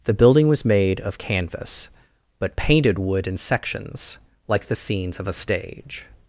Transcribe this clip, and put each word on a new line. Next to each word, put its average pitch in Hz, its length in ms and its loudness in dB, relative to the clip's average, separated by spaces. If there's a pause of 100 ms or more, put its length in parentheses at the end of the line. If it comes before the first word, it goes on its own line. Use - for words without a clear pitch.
The 117 80 2
building 131 340 6
was 151 180 2
made 98 360 2
of 101 160 -8
canvas, - 720 -4 (500)
but 95 160 -4
painted 143 420 2
wood 95 300 -2
in 95 100 -6
sections, - 800 -4 (300)
like 104 180 -2
the 113 100 -4
scenes 92 460 -2
of 95 80 -6
a 95 60 -4
stage. - 720 -4 (200)